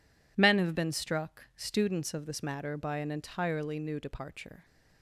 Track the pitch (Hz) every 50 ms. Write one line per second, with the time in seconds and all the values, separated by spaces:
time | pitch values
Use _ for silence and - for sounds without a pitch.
0 | _ _ _ _ _ _ _ - 202 202 202 202 180 170 160 175 165 165 151 -
1 | - - 165 156 156 160 _ - - _ _ - - - - 214 208 202 185 170
2 | 151 - - 156 147 156 147 - - 151 139 143 147 147 147 147 147 151 147 147
3 | 147 147 147 151 - - - - 180 170 160 151 151 151 151 151 151 156 151 147
4 | - 139 - - 135 151 - - - - - 180 _ _ _ _ _ _ _ _